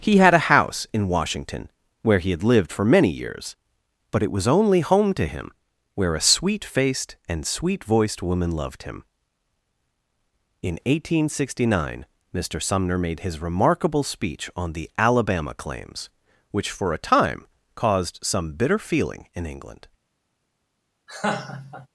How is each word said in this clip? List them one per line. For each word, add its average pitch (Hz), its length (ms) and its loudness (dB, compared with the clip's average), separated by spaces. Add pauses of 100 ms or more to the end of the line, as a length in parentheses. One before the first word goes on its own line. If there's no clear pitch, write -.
He 208 160 6
had 185 160 10
a 165 160 4
house - 420 4
in 104 160 0
Washington, 76 600 -4 (320)
where 107 160 6
he 90 140 0
had 82 100 -2
lived 107 300 4
for - 120 -2
many 135 260 6
years, 62 460 -8 (540)
but 107 140 0
it - 80 -2
was 95 160 -2
only 190 340 4
home 196 320 2
to 90 140 -2
him 64 240 -10 (420)
where 87 220 0
a 78 60 -2
sweet - 440 2
faced - 520 -2 (120)
and 80 160 -4
sweet 185 380 -4
voiced 107 400 0
woman 87 260 0
loved 73 340 -6
him. 52 200 -12 (1600)
In 87 240 -4
eighteen 156 420 0
sixty 127 400 -2
nine, 67 400 -2 (260)
Mister - 260 -4
Sumner 92 380 0
made 82 220 -2
his 80 240 -8
remarkable 143 580 0
speech - 540 -8
on 87 180 -6
the 80 240 -10
"Alabama" 104 560 2
claims, - 560 -12 (400)
which - 220 -4
for 92 220 -2
a - 120 -6
time 92 400 0 (300)
caused 95 480 0
some 85 300 -4
bitter 143 260 -2
feeling 78 560 -4
in 87 100 -6
England. 67 420 -14 (2000)